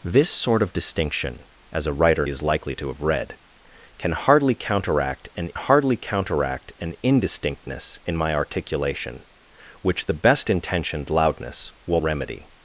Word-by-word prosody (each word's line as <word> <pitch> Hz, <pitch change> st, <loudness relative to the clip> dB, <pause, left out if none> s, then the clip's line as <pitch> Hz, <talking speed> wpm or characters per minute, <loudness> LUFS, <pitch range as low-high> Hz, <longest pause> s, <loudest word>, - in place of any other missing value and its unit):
This 135 Hz, -, +5 dB
sort 115 Hz, -3 st, +4 dB
of 95 Hz, -3 st, -4 dB
distinction, 75 Hz, -5 st, -1 dB, 0.3 s
as 80 Hz, -1 st, -3 dB
a 75 Hz, -, -1 dB
writer 80 Hz, 0 st, +4 dB
is 70 Hz, -2 st, -5 dB
likely -, -, -1 dB
to 70 Hz, -, -6 dB
have 65 Hz, +3 st, -8 dB
read, 80 Hz, 0 st, -1 dB, 0.6 s
can -, -, -2 dB
hardly 140 Hz, -2 st, +5 dB
counteract 75 Hz, -11 st, -2 dB
an 85 Hz, -1 st, -5 dB
hardly 135 Hz, -2 st, +4 dB
counteract 85 Hz, -12 st, -3 dB
an 85 Hz, -1 st, -6 dB
indistinctness 130 Hz, 0 st, 0 dB
in 85 Hz, -, -3 dB
my 80 Hz, -1 st, 0 dB
articulation, 70 Hz, -3 st, -3 dB, 0.6 s
which -, -, 0 dB
the -, -, 0 dB
best -, -, +4 dB
intentioned 70 Hz, -3 st, -2 dB
loudness 80 Hz, 0 st, 0 dB
will 85 Hz, -1 st, +2 dB
remedy. 80 Hz, -3 st, -4 dB
80 Hz, 140 wpm, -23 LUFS, 75-105 Hz, 0.6 s, This